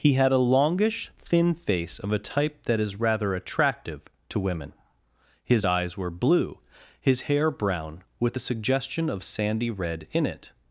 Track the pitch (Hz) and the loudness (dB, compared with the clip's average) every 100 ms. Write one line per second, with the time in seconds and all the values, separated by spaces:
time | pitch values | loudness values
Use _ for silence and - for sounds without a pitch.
0 | 147 131 135 131 123 127 151 180 220 - | 4 4 4 4 4 4 4 2 -2 -2
1 | - - - 170 170 165 - 90 85 - | -12 -18 0 2 2 0 0 -2 -2 -6
2 | 104 104 - - 151 - - 110 107 98 | -2 -2 -2 -2 -2 -4 -2 0 0 0
3 | 113 110 101 92 - - 143 - - 73 | 0 0 0 -2 -4 0 0 0 -10 -10
4 | - _ _ 104 95 85 71 - _ _ | -14 _ _ -2 -2 -4 -8 -14 _ _
5 | _ _ _ _ - 120 98 90 90 101 | _ _ _ _ 0 2 4 0 -2 -4
6 | 90 87 120 175 87 - _ - - _ | -6 -2 2 2 0 -8 _ -20 -20 _
7 | - 127 - 143 160 147 101 87 78 82 | 0 0 0 0 0 0 -2 -2 -6 -12
8 | _ _ 120 127 - 120 107 131 - - | _ _ -2 -2 -4 -4 0 -2 -2 -4
9 | 165 101 - - 107 110 117 98 85 82 | -4 -4 -4 -2 -2 0 -2 -4 -4 -4
10 | - 170 135 78 - _ _ | -4 -2 -2 -4 -16 _ _